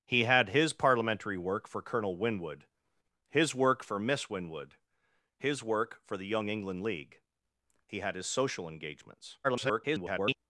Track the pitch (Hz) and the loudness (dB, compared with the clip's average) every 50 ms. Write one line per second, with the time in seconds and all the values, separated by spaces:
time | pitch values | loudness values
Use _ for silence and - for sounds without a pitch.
0 | _ - 127 123 113 117 127 127 120 98 - 143 160 156 - - - 135 127 117 | _ 2 2 2 4 6 6 6 6 6 4 2 2 2 0 2 4 4 6 6
1 | 113 113 110 98 - 107 98 90 87 92 98 107 - - - 104 92 - - 117 | 4 0 0 -2 -4 -6 -6 -4 -2 -2 -2 -2 -4 -6 -10 -8 -6 -2 -2 0
2 | 107 98 90 85 107 117 110 95 85 78 73 71 - _ _ _ _ _ _ _ | 0 -2 -2 0 0 0 0 -2 -4 -8 -8 -12 -16 _ _ _ _ _ _ _
3 | _ _ _ _ _ _ - 147 165 147 - 127 131 131 127 - - - 107 101 | _ _ _ _ _ _ 2 2 2 2 2 4 4 4 4 2 -2 -6 -4 -2
4 | 104 123 143 135 - - 104 92 90 82 80 76 69 69 - _ _ _ _ _ | 0 0 0 -2 -2 -6 -6 -6 -6 -6 -8 -10 -10 -12 -16 _ _ _ _ _
5 | _ _ _ _ _ _ _ _ - 139 147 127 117 110 110 107 117 - - - | _ _ _ _ _ _ _ _ -2 -2 -2 -2 -2 0 2 2 0 -2 -4 -20
6 | _ - 110 95 95 98 110 110 107 104 107 110 98 95 92 90 98 113 101 78 | _ -8 -8 -6 -4 -2 0 0 0 0 -2 -2 -4 -4 -4 -4 -4 -4 -4 -4
7 | 71 - - _ _ _ _ _ _ _ _ _ _ _ _ _ _ _ 110 98 | -8 -14 -20 _ _ _ _ _ _ _ _ _ _ _ _ _ _ _ -8 -4
8 | 98 98 87 92 92 - - 127 135 135 - - 90 82 80 76 80 78 76 - | -4 -4 -4 -4 -6 -2 0 0 0 0 -2 -6 -8 -10 -10 -10 -10 -10 -12 -12
9 | - 53 - _ - - - _ - 139 123 120 127 131 - 113 - 143 156 98 | -18 -20 -20 _ -20 -20 -18 _ -2 0 0 0 0 0 -2 0 0 -2 -2 -2
10 | 87 98 95 95 98 110 - _ _ | -2 -4 -2 0 0 0 -2 _ _